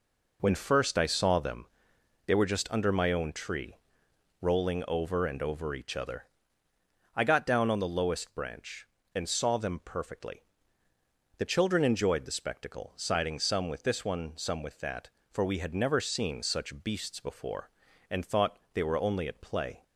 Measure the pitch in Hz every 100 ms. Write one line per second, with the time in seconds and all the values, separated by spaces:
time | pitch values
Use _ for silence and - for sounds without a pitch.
0 | _ _ _ _ 98 90 - 139 135 -
1 | 80 - 95 90 69 60 58 _ _ _
2 | _ _ - 98 98 98 - 110 101 95
3 | 87 87 80 - - 80 60 - _ _
4 | _ _ _ _ 90 90 90 87 - 82
5 | 82 90 87 67 73 78 78 69 - -
6 | 62 62 - _ _ _ _ _ _ _
7 | _ - 117 151 131 120 113 107 90 87
8 | 90 85 - - 67 58 - - - _
9 | _ 98 85 - 117 120 104 87 - 87
10 | - - 58 - _ _ _ _ _ _
11 | _ _ _ _ - - 185 180 139 107
12 | 101 80 64 - - - - - - -
13 | - 87 80 78 - 98 90 71 127 117
14 | 104 87 80 78 - 82 73 - 73 62
15 | - _ _ - 98 95 85 90 131 143
16 | - - 95 65 - - - 73 110 104
17 | - - - - 64 50 - _ _ _
18 | _ 95 87 107 101 - _ - 78 80
19 | 104 98 76 - - 95 65 - _